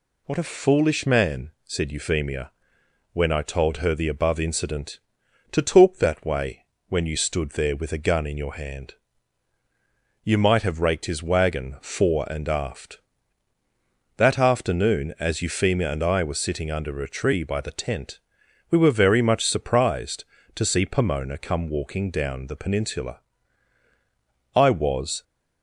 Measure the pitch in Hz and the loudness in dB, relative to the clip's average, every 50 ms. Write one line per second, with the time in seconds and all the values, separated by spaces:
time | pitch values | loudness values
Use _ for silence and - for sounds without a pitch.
0 | _ _ _ _ _ - 139 175 165 - - - - 139 139 147 156 156 151 - | _ _ _ _ _ -6 -4 -4 -4 -6 -10 0 4 4 6 6 6 4 2 2
1 | - 135 127 117 101 80 71 64 62 76 _ _ _ - - - 82 69 73 71 | 2 4 4 4 4 4 0 -4 -8 -12 _ _ _ -10 -4 -4 -4 -4 -4 -8
2 | - - 82 76 73 69 67 65 64 - _ _ _ _ _ _ _ _ _ _ | -2 0 0 0 0 -2 -4 -6 -8 -12 _ _ _ _ _ _ _ _ _ _
3 | _ _ _ 85 85 80 78 76 76 - - 90 80 80 80 76 80 85 80 76 | _ _ _ 0 2 2 2 0 -2 -2 0 2 2 2 0 0 0 0 0 0
4 | 82 78 73 71 82 82 82 78 80 80 80 - - 73 76 73 69 - - _ | -2 -2 0 0 0 0 0 0 -2 -4 -2 -4 -4 -4 -6 -8 -8 -10 -16 _
5 | _ _ _ _ _ _ _ _ _ _ - 156 143 - - 185 185 185 - - | _ _ _ _ _ _ _ _ _ _ -2 -2 -2 8 10 10 10 10 6 0
6 | - 82 78 - - 80 73 71 69 65 58 _ _ _ _ _ _ _ 90 87 | 0 0 0 -2 -4 -2 -2 -2 -2 -4 -8 _ _ _ _ _ _ _ -2 -2
7 | 85 80 78 - - - - 90 78 71 - - 78 73 71 71 80 76 82 78 | -2 -2 -2 -4 -4 -2 -2 -4 -4 -4 -2 -2 -2 -2 -2 -4 -6 -6 -6 -4
8 | 76 95 85 80 76 73 73 73 73 71 - - 73 69 69 69 67 - - _ | 0 0 0 0 0 -4 -6 -6 -8 -8 -8 -10 -10 -10 -10 -12 -14 -16 -20 _
9 | _ _ _ _ _ _ _ _ _ _ _ _ _ _ _ _ _ _ _ _ | _ _ _ _ _ _ _ _ _ _ _ _ _ _ _ _ _ _ _ _
10 | _ _ _ _ _ 107 107 104 104 104 113 110 - 98 80 78 85 82 82 80 | _ _ _ _ _ 0 2 4 6 4 4 4 2 -2 -2 0 0 0 0 -2
11 | - - 87 73 80 82 90 92 92 92 - 69 64 65 67 - - - - - | -4 -8 -6 -6 -2 0 2 2 2 2 0 -4 -8 -10 -12 -14 -14 -12 0 2
12 | 101 87 80 76 65 - 78 78 76 76 76 73 69 65 - - - _ - _ | 2 2 2 0 -2 -4 -8 -6 -4 -2 -2 -2 -4 -6 -10 -14 -20 _ -20 _
13 | _ _ _ _ _ _ _ _ _ _ _ _ _ _ _ _ _ _ _ _ | _ _ _ _ _ _ _ _ _ _ _ _ _ _ _ _ _ _ _ _
14 | _ _ _ - 110 131 127 131 127 127 127 - - - 90 87 98 117 107 73 | _ _ _ 2 2 2 4 4 2 2 2 2 0 -2 0 2 2 0 0 0
15 | 69 80 - - 80 82 78 - 82 78 - - 101 92 92 90 90 76 73 78 | -4 -8 -8 -4 -4 -4 -2 -2 -6 -6 -4 0 0 0 2 0 -2 -2 -2 -2
16 | 80 85 95 95 87 73 71 - - - 87 - 82 78 76 78 76 73 71 69 | 0 0 0 0 -2 -2 -4 -6 -4 -6 -6 -6 -6 -6 -6 -6 -6 -6 -6 -8
17 | 69 - - - - 135 104 90 78 - 69 71 - - - - - - 113 76 | -8 -8 -8 -2 -2 0 0 -2 -4 -4 -6 -6 -6 -8 -12 -8 -6 -6 -6 -6
18 | 67 - - _ _ _ _ _ _ _ _ _ _ _ 165 170 165 156 120 107 | -8 -12 -16 _ _ _ _ _ _ _ _ _ _ _ 2 4 4 4 6 6
19 | 98 95 107 120 120 113 113 - - - - 104 _ - - 120 127 110 73 64 | 4 6 6 4 4 2 2 2 0 -2 -4 -4 _ 0 2 2 2 2 -2 -4
20 | 58 - - - - _ _ _ _ _ _ - 110 - - 92 95 - - - | -8 -10 -12 -14 -14 _ _ _ _ _ _ -4 -4 0 0 0 -2 0 0 0
21 | 123 95 73 69 67 65 69 71 - - 92 85 85 78 76 73 69 - - 92 | 0 0 -2 -2 -4 -6 -10 -10 -6 -4 -4 -4 -2 -4 -4 -4 -6 -4 -6 -6
22 | 98 95 87 78 71 67 65 65 65 67 73 - - 95 98 104 107 - - - | -6 -4 -4 -4 -4 -4 -6 -8 -10 -10 -12 -8 -4 -4 -2 -2 -2 -4 -6 -8
23 | 65 62 57 _ _ _ _ _ _ _ _ _ _ _ _ _ _ _ _ _ | -8 -10 -12 _ _ _ _ _ _ _ _ _ _ _ _ _ _ _ _ _
24 | _ _ _ _ _ _ _ _ _ _ _ - 139 139 110 78 73 71 67 65 | _ _ _ _ _ _ _ _ _ _ _ 4 4 4 4 2 0 -2 -2 -2
25 | 71 - - - _ _ _ _ _ _ _ _ | -4 -6 -8 -10 _ _ _ _ _ _ _ _